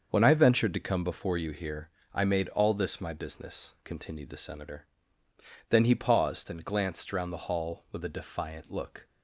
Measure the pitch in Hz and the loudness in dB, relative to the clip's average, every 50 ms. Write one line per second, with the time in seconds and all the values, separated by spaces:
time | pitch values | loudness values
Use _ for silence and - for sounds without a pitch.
0 | _ _ - 101 107 127 160 151 156 127 120 - - 101 82 90 - - 98 90 | _ _ 2 6 6 6 8 8 8 6 6 6 2 2 0 -2 -2 -2 -2 0
1 | 87 87 82 - - 98 90 85 82 80 78 80 87 76 76 76 82 _ _ _ | 0 -2 -4 -2 -2 -2 -2 0 -2 -4 -6 -6 -6 -6 -6 -8 -10 _ _ _
2 | _ _ - - 101 98 98 95 95 - - - 104 107 107 101 98 90 - - | _ _ -4 0 2 2 2 2 2 0 2 2 4 4 4 2 0 0 0 -4
3 | 95 82 80 78 82 73 - - - - - - - - _ _ _ - 85 80 | -4 -8 -6 -6 -8 -8 -8 -10 -10 -10 -10 -10 -12 -14 _ _ _ -10 -10 -10
4 | - - 80 78 71 - - - - - 76 73 73 73 76 76 - _ _ _ | -8 -10 -8 -10 -10 -10 -8 -8 -8 -8 -8 -12 -10 -12 -12 -14 -14 _ _ _
5 | _ _ _ _ _ _ _ _ - - - - _ _ - 120 123 117 123 - | _ _ _ _ _ _ _ _ -20 -20 -20 -20 _ _ 4 4 6 6 4 2
6 | - - 117 98 78 71 76 - - - 90 85 - - 101 104 98 95 - - | 4 4 4 4 4 2 0 -6 -8 -8 -10 -10 -6 -2 -2 0 0 0 -4 -6
7 | - - - 92 90 87 87 85 - - 90 85 82 82 85 - _ _ - 87 | -8 -6 -4 -4 -4 -4 -6 -8 -4 -4 -2 -2 -2 -4 -6 -8 _ _ -10 -8
8 | 85 85 78 - - - - - 80 78 80 80 - - 87 92 69 - _ - | -8 -6 -8 -8 -12 -6 -6 -6 -6 -6 -8 -12 -12 -8 -6 -6 -6 -6 _ -20
9 | - _ _ _ | -20 _ _ _